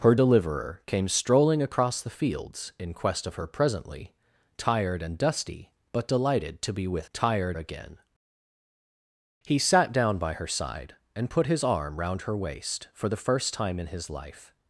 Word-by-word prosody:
Her 115 0 +9
deliverer 115 - +4
came 95 -1 0
strolling 145 +9 +5
across 125 -2 +1
the 120 - -8
fields - - -4
in 85 -2 -8
quest - - -2
of - - -7
her - - -7
presently, - - -2 0.4
tired 95 -7 0
and 80 0 -7
dusty, - - -2 0.2
but 120 0 -2
delighted 130 - 0
to 110 - -1
be 95 -2 -4
with 85 -3 -4
tired 95 -7 0
again. 80 - -11 1.5
He 145 -1 +2
sat 180 +1 +6
down 115 -6 +2
by 80 -2 -3
her - - -7
side, - - -4 0.2
and 120 +2 -2
put 165 +3 +2
his 165 -3 +1
arm 75 -10 0
round 90 +2 -3
her 105 -1 -3
waist 95 - -5
for - - -3
the - - -2
first 130 0 +1
time 90 -5 -3
in 85 - -7
his 85 -2 -8
life. 75 -1 -13
105 Hz, 170 wpm, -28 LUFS, 85-125 Hz, 1.5 s, Her